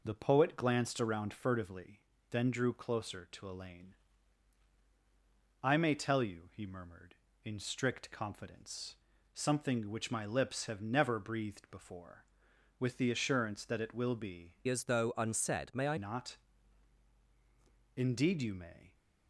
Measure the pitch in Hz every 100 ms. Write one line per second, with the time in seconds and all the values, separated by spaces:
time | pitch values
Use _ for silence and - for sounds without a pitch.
0 | - 104 - 143 165 - 123 123 117 -
1 | 113 110 104 - 131 120 98 92 90 104
2 | _ _ _ 120 123 120 123 - - 113
3 | - 95 87 - 98 92 92 87 92 98
4 | _ _ _ _ _ _ _ _ _ _
5 | _ _ _ _ _ _ 131 151 165 143
6 | - 139 113 85 90 - 101 92 87 87
7 | 87 - _ _ 113 104 - - 131 -
8 | - - 104 98 101 90 - - - -
9 | _ _ _ - - 147 147 123 101 110
10 | - 117 104 123 127 - - 104 110 131
11 | 131 110 98 113 107 - - 95 - 90
12 | 85 - _ _ _ _ _ _ 127 -
13 | 123 113 - 135 110 101 - 113 110 113
14 | 123 117 107 87 85 - 127 123 - 120
15 | 117 117 113 110 - 104 69 120 143 147
16 | 101 120 - - _ _ _ _ _ _
17 | _ _ _ _ _ _ _ _ _ -
18 | 127 123 156 175 117 92 85 87 - _
19 | _ _